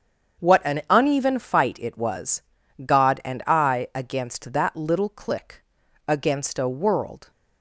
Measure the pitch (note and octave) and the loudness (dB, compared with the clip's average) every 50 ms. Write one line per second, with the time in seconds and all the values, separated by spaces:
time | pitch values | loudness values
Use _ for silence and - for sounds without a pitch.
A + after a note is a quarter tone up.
0 | _ _ _ _ _ _ _ _ F3 E3+ F#3 - - C#3+ C#3+ D3+ - - F#3+ A3+ | _ _ _ _ _ _ _ _ 4 4 4 6 4 -2 -4 -4 0 4 4 4
1 | C4+ D4 C#4+ C#4 A#3+ C4+ C4 A#3+ - - - E3 C#3 A#2+ - - - A#2 - A2 | 6 4 2 2 0 0 -2 -2 -4 0 2 2 2 2 -2 -6 -8 -10 -6 -4
2 | A2+ A2+ F#2+ F#2 E2+ - - - _ _ _ _ _ _ _ - C3+ B2 C#3+ C3+ | -4 -4 -4 -6 -8 -8 -10 -10 _ _ _ _ _ _ _ -16 -2 2 4 4
3 | C3+ C3 C3+ C3 - - C3 A#2+ - - D#3+ D#3+ D3+ C#3 B2+ B2 B2 - _ C3+ | 6 4 2 0 -6 -10 -10 -8 -2 0 2 2 2 2 0 -2 -4 -6 _ -10
4 | B2+ A#2+ C3+ C3 B2 A#2+ - - - B2+ B2 C#3+ E3 - _ E3 D#3 D#3 E3+ F#3 | -10 -6 -6 -6 -6 -6 -10 -14 -14 -6 -2 -2 -2 -2 _ -6 -2 -2 0 0
5 | G3+ G#3 _ - - - - G2 _ _ - - _ _ _ _ _ _ _ _ | 0 -4 _ -12 -6 -6 -6 -6 _ _ -20 -20 _ _ _ _ _ _ _ _
6 | _ - D3+ D3 - D#3+ C#3 C#3 C#3+ - - - C3 B2+ B2+ C3+ F3 G#3+ G3 D3 | _ -4 -4 0 0 -2 -2 -2 -6 -8 -6 -4 -4 -4 -4 -2 0 0 0 0
7 | G#2 - - - - _ _ _ _ _ _ _ | -2 -6 -12 -18 -20 _ _ _ _ _ _ _